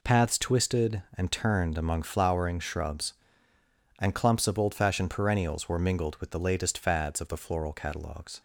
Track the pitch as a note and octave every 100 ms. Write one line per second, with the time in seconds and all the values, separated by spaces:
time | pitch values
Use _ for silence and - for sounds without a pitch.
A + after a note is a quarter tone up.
0 | - A#2+ A#2 - - B2+ - B2 A2+ G#2+
1 | - - F2+ - A2+ G2+ E2+ D#2+ E2 E2
2 | D#2 - F#2 F2+ F2 F2 - F2 D2+ D2+
3 | - _ _ _ _ _ _ _ _ _
4 | G2 - A#2 A2+ - G2 G#2 - G2+ F#2+
5 | F#2 - G2+ G#2 E2+ D#2+ - E2+ F2+ F2+
6 | D#2 - - E2 F2+ F#2 F2+ - - D#2+
7 | D2 - D#2 D#2+ - E2+ D#2 D2+ D2+ D2+
8 | D#2 D#2 - -